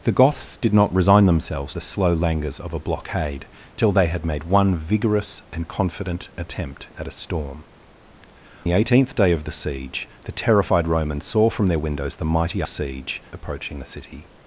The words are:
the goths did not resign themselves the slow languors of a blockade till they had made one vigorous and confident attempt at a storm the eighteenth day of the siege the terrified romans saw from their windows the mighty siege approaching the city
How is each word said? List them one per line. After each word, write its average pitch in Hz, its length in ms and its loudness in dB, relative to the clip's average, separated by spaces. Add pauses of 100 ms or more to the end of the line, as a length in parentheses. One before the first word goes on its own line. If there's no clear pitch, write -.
the 120 80 2
goths - 460 2
did 107 160 0
not 104 200 4
resign 98 340 6
themselves 78 480 0
the 80 80 -4
slow 92 320 0
languors 80 460 -2
of 82 160 -8
a - 40 -4
blockade 76 680 -6 (280)
till 107 160 2
they 92 140 4
had 80 180 -2
made 78 200 -2
one 95 320 4
vigorous 104 680 0 (100)
and 85 160 -6
confident 90 720 -4
attempt 76 520 -8 (100)
at 78 80 -8
a - 100 -8
storm 71 480 -4 (1000)
the 85 80 0
eighteenth 123 440 4
day 95 160 4
of 80 120 0
the 78 80 -6
siege 67 580 -6 (140)
the - 80 -10
terrified 98 560 2
romans 78 400 0
saw 110 240 2
from 104 160 0
their 87 100 2
windows 71 380 -4
the - 100 -6
mighty 82 400 0
siege 67 680 -6
approaching 73 480 -10
the 67 40 -10
city - 460 -12 (160)